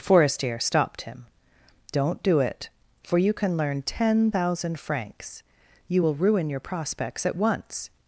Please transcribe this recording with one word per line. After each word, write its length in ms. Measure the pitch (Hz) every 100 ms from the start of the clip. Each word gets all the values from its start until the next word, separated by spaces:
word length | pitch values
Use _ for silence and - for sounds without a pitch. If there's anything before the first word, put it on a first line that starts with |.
Forestier 580 | - 185 147 - 127 117
stopped 440 | - 156 - -
him: 240 | - 123 120 _ _ _ _ _ -
"Don't 320 | 143 139 -
do 160 | 196 156
it, 300 | 127 - - _ _ _
for 140 | - 175
you 160 | 190
can 220 | 214 196
learn 280 | 165 147 139
ten 500 | - - 226 220 220
thousand 500 | 202 175 175 170 165
francs. 640 | - 139 107 - - - _ _ _ _ _
You 160 | 180
will 140 | 160
ruin 360 | 143 190 208 156
your 100 | 139
prospects 640 | - 175 147 - 120 -
at 120 | 180 -
once. 540 | 220 139 - - - _